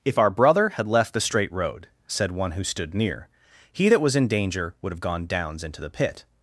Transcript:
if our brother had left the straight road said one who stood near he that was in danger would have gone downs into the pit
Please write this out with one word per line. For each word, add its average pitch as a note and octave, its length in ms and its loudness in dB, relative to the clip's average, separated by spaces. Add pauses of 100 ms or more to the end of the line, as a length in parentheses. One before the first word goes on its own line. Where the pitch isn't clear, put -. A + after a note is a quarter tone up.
if B2+ 140 0
our G#2 140 6
brother D#3 380 4
had G#2+ 180 -4
left A2+ 260 2
the A2+ 80 -2
straight G#2 300 0
road E2+ 360 -6 (200)
said G2 240 -2
one F#2 200 -4
who F#2 120 -6
stood E2+ 320 -6
near F2+ 320 -2 (440)
he G3 180 2
that G3 140 6
was C#3 140 2
in C3+ 120 4
danger F#2+ 540 -2
would F#2+ 120 -6
have E2+ 60 -10
gone E2+ 280 -4
downs E2 360 -4
into D2+ 180 -12
the D2+ 80 -8
pit - 340 -4 (200)